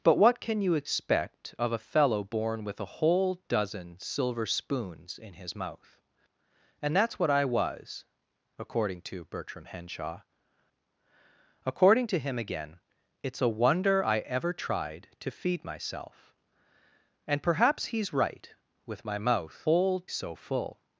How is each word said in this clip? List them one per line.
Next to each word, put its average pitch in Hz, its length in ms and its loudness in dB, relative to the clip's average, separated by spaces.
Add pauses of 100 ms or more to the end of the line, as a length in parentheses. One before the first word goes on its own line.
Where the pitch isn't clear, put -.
But 156 140 8
what 226 220 6
can 214 220 -2
you 185 120 2
expect - 840 -2
of 117 120 0
a 117 60 0
fellow 123 460 2
born 110 400 -2
with 104 160 -6
a 98 200 -8
whole 180 480 2
dozen 98 520 -2
silver 123 460 -2
spoons 90 760 -4
in 101 140 -14
his 90 220 -12
mouth? 90 420 -8 (840)
And 147 140 0
that's 214 240 0
what 165 100 2
I 143 160 4
was, 104 600 -2 (520)
according 101 440 -2
to 90 240 -10
Bertram 82 400 -10
Henshaw. 85 560 -8 (1400)
According 214 420 4
to 180 120 0
him 127 200 -2
again, 87 380 -6 (440)
it's - 200 -4
a 131 60 4
wonder 170 560 4
I 110 160 2
ever 127 320 -2
tried 87 580 -4 (100)
to - 100 -6
feed 180 340 -4
myself; - 680 -10 (960)
and 147 160 -2
perhaps 190 420 2
he's 220 260 -4
right - 380 0 (380)
with 110 180 -8
my 104 140 -4
mouth 104 480 0
whole 180 420 2
so 85 300 -8
full." - 460 -4 (180)